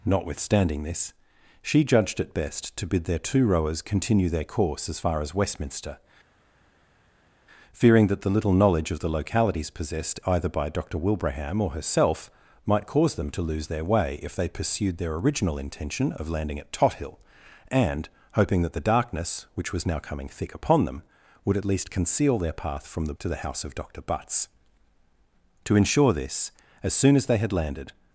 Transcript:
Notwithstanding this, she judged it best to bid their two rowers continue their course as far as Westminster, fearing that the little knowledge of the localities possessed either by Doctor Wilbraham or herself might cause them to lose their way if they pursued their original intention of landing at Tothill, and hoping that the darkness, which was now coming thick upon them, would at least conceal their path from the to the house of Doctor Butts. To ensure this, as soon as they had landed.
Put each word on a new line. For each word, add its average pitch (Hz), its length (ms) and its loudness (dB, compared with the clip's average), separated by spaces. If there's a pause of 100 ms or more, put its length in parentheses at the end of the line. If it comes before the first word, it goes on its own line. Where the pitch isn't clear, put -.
Notwithstanding 87 800 0
this, 80 300 -8 (480)
she 151 220 2
judged 120 360 2
it - 140 -6
best - 440 -6
to 92 100 -6
bid 85 180 -2
their 85 140 -2
two 135 260 2
rowers 82 380 0
continue 98 460 2
their 80 140 -2
course 80 460 -2
as 78 100 -8
far 80 240 -2
as 76 140 -6
Westminster, 78 640 -4 (1700)
fearing 113 360 8
that 95 140 0
the 101 80 0
little 101 220 2
knowledge 90 380 6
of 78 100 -4
the 85 80 -4
localities 80 600 0
possessed 80 560 -6
either 87 240 0
by 76 180 -4
Doctor 78 300 -6
Wilbraham 82 640 -2
or 90 80 0
herself 80 600 0 (360)
might 104 200 2
cause 151 280 2
them 76 160 -6
to - 120 -4
lose 78 260 -4
their 80 160 -4
way 85 380 0
if 73 140 -10
they 87 120 -2
pursued 92 500 -4
their 82 160 -4
original 90 440 0
intention 76 540 -4
of 78 180 -8
landing 78 280 -2
at - 140 -14
Tothill, - 460 -2 (500)
and 80 420 0 (240)
hoping 98 280 4
that 82 120 -2
the - 60 -2
darkness, 104 760 -2
which - 180 -6
was - 140 -4
now 82 120 -2
coming 69 300 -8
thick - 260 -8
upon 151 300 2
them, 67 180 -6 (420)
would 101 120 2
at 98 80 -4
least 98 260 -2
conceal 123 480 0
their 85 140 -2
path 71 340 -8
from 80 200 -4
the 76 120 -4
to - 80 -8
the 80 100 -2
house - 280 -8
of 76 100 -12
Doctor - 260 -12
Butts. - 480 -6 (1160)
To 104 120 4
ensure 120 360 6
this, - 400 -6 (300)
as 95 100 -2
soon 139 240 6
as 127 100 2
they 117 120 2
had 104 120 -2
landed. 73 400 -4 (240)